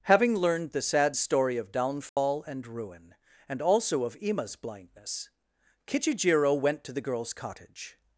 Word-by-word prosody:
Having 220 +3 +6
learned 170 -4 +1
the - - -2
sad 145 -1 +3
story 130 0 +2
of 100 -5 -6
downfall 140 +2 -1
and 135 -5 -9
ruin, 95 -7 -12 0.3
and 135 -2 -6
also 205 - +3
of 120 - -7
Ima's 210 0 -3
blindness, 100 -6 -9 0.6
Kichijiro 180 - +3
went 145 +1 +1
to 130 - -10
the 140 - -4
girl's 120 -4 -4
cottage. - - -13
140 Hz, 145 wpm, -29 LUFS, 120-170 Hz, 0.6 s, Having